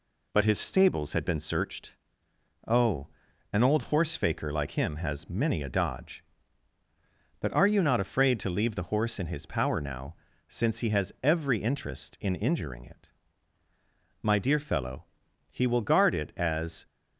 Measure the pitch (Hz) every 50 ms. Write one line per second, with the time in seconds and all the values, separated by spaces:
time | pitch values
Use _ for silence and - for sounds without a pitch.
0 | _ _ _ _ _ _ _ 104 101 107 107 - - - - 185 196 185 - 78
1 | 76 - - 82 78 - 82 76 - - 82 82 98 - - - - - _ _
2 | _ _ _ _ _ _ _ _ _ _ _ _ - - 113 123 123 113 87 67
3 | 71 - _ _ _ _ _ _ _ _ - 104 120 131 151 139 127 - 151 151
4 | 165 160 - - - 85 78 - - 76 73 76 73 73 - - 131 90 76 76
5 | 82 76 73 71 - - 90 98 139 160 113 78 71 65 - 92 87 78 64 -
6 | - - - - _ _ _ _ _ _ _ _ _ _ _ _ _ _ _ _
7 | _ _ _ _ _ _ _ _ - 110 - - 185 208 208 208 175 151 127 110
8 | 95 - - 135 135 135 127 107 - 101 87 101 110 117 98 98 87 - 110 107
9 | 117 117 - - 90 73 76 71 - - - 113 123 147 127 85 71 69 65 64
10 | 65 73 - _ _ _ _ _ _ _ - - 117 113 107 - 120 110 107 101
11 | 95 - - _ - 139 170 170 151 139 123 101 - 117 143 139 - 71 67 -
12 | - - - _ - 98 92 80 98 123 170 131 85 69 62 58 62 64 - _
13 | - _ _ _ _ _ _ _ _ _ _ _ _ _ _ _ _ _ _ _
14 | _ _ _ _ - 104 104 104 95 131 147 147 147 - 87 71 64 64 65 76
15 | - _ _ _ _ _ _ _ _ _ _ - 127 123 120 120 107 - 151 180
16 | 202 180 110 80 76 73 - - 87 82 80 80 82 82 - - - _ _ _
17 | _ _ _